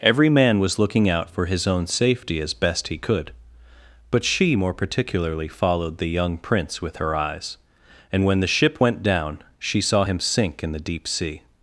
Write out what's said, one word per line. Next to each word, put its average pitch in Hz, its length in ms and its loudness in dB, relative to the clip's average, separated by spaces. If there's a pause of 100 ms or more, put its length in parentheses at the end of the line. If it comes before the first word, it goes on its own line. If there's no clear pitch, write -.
Every 131 280 6
man 131 280 6
was 95 220 0
looking 107 280 2
out 85 220 0
for 92 160 -2
his 90 220 -2
own 90 180 2
safety 120 560 -2
as 76 140 -6
best - 320 -2
he 82 100 -8
could; 90 360 -4 (760)
but 120 140 0
she 170 320 2
more 92 200 0
particularly 82 760 -4
followed 85 480 -2
the 85 100 -2
young 87 300 -2
prince - 440 -4
with 80 140 -8
her 80 180 -4
eyes, 76 440 -6 (520)
and 95 140 0
when 98 160 2
the 92 80 2
ship 151 340 0
went 117 220 2
down 82 400 -2 (160)
she - 240 -2
saw 98 240 2
him 95 160 0
sink - 460 -2
in 80 80 -4
the 78 80 -6
deep 82 260 -8
sea. 78 360 -6 (200)